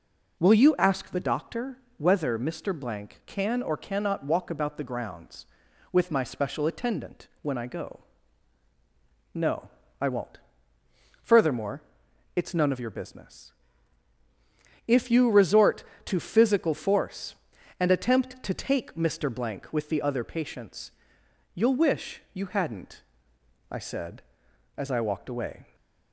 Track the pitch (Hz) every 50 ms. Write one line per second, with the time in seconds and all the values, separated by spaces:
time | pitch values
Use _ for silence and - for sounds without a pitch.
0 | _ _ _ _ _ _ _ _ 165 185 220 208 254 302 302 - 180 196 190 -
1 | - - - 110 104 127 120 147 - - - 233 247 269 254 _ _ _ _ _
2 | 143 175 196 180 160 131 117 110 120 156 165 - - 208 180 147 135 120 110 101
3 | 104 104 - _ _ - - 202 190 214 240 247 226 - 151 147 - - 196 202
4 | 208 202 196 202 143 139 156 180 180 - 165 139 151 151 147 - 143 120 123 120
5 | 120 101 87 85 80 - - - - _ _ _ _ _ _ _ _ _ - 180
6 | 175 - 160 135 127 - - - 143 131 - - 147 160 - - - 240 220 147
7 | 104 - - _ - _ _ _ - 147 135 123 120 123 175 175 131 - - -
8 | _ _ _ _ _ _ _ _ _ _ _ _ _ _ _ _ _ _ _ _
9 | _ _ _ _ _ _ _ 170 165 151 123 - - - _ _ _ _ _ _
10 | 139 139 123 117 - - - - _ _ _ _ _ _ _ _ _ _ _ _
11 | _ _ _ _ _ - 233 233 175 156 127 117 107 101 120 160 _ _ _ _
12 | _ _ _ _ _ _ _ 180 - - - 170 151 143 135 120 120 113 101 107
13 | 92 - - - - - - - - - _ _ _ _ _ _ _ _ _ _
14 | _ _ _ _ _ _ _ _ _ _ _ _ _ _ _ _ _ - 233 254
15 | - - 233 247 247 240 202 202 190 151 190 214 214 175 - - - - - -
16 | - - 196 170 - - - 214 233 196 202 185 - 170 147 - - 196 202 190
17 | 117 - - - - - - _ _ _ _ _ - - - _ 180 175 185 180
18 | - 240 254 262 254 - - - - - 180 - - - 277 262 - - - 165
19 | 165 156 - - 156 135 113 123 123 113 104 92 - - - 156 - - 165 147
20 | - 147 135 131 113 - - 165 156 - - 131 113 95 - - - - _ _
21 | _ _ _ _ _ _ _ _ _ _ _ 170 208 262 269 247 330 302 170 -
22 | - - - - _ _ _ 180 196 185 - 208 175 135 113 95 - - - -
23 | _ _ _ _ _ _ _ _ _ _ _ _ _ _ - 113 - - - 101
24 | 85 85 98 127 _ _ _ _ _ _ _ _ _ _ _ - 139 - 131 120
25 | 113 107 98 - - - 123 120 107 82 - - - _ _ _ _ _ _ _
26 | _ _